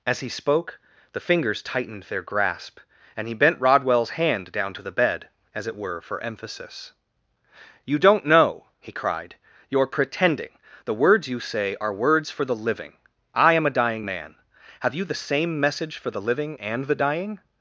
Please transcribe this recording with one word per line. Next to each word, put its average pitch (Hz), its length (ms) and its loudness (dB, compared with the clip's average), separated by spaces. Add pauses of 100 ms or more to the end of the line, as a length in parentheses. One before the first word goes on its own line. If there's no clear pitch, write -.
As 123 160 -2
he 131 80 -8
spoke, - 500 -2 (340)
the - 60 -4
fingers 135 440 0
tightened 107 420 -6
their 98 180 -6
grasp, 95 580 -4 (360)
and 110 120 -6
he 117 60 -6
bent 143 260 2
Rodwell's 127 500 4
hand 120 420 -2
down 98 220 -2
to - 80 -12
the 95 100 -8
bed, 98 360 0 (260)
as 107 120 -8
it 110 100 -6
were 92 240 -6
for - 240 -8
emphasis. - 720 -12 (920)
'You 143 140 0
don't 190 280 6
know,' 143 400 4 (140)
he - 120 -16
cried. 87 440 -4 (320)
'You're 135 200 4
pretending. 143 720 0 (260)
The 113 100 -2
words 156 340 4
you 123 120 -4
say 101 400 -2
are 104 120 -2
words 147 380 2
for 147 140 -4
the 127 100 -2
living. 107 380 -4 (420)
I 156 200 6
am 156 120 2
a 131 100 0
dying 113 300 0
man. 82 300 -8 (460)
Have 123 140 0
you 175 80 -4
the 175 120 -4
same 156 440 -2
message 147 380 -2
for - 140 -6
the 104 100 -6
living 139 400 -4
and 113 240 -4
the 139 100 0
dying? 165 460 -2 (200)